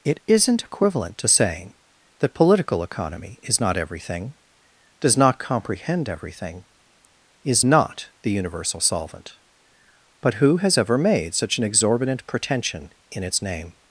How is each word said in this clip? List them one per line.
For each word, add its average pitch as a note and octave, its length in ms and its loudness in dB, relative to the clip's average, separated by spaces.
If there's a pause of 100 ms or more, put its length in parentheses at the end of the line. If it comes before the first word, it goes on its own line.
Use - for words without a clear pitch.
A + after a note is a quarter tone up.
It D3 220 0
isn't A3 380 4
equivalent B2+ 560 -2
to - 80 -2
saying F2+ 480 2 (440)
that - 140 0
political F3 480 4
economy F2+ 640 -8
is - 160 0
not F#2 180 2
everything, F2 560 -6 (680)
does B2 160 4
not C3+ 220 4
comprehend B2 720 -4
everything, F2 560 -10 (760)
is C3 200 2
not C3+ 600 2
the A2 100 -2
universal E2+ 480 -4
solvent. - 600 -6 (840)
But B2 140 2
who C#3+ 220 4
has F#3+ 200 0
ever A#2 220 2
made C#3+ 340 0
such - 240 -4
an B2 60 -2
exorbitant A#2+ 640 0
pretension A2+ 680 -4 (180)
in F#2 120 -8
its F#2 180 -4
name? E2+ 360 -8 (140)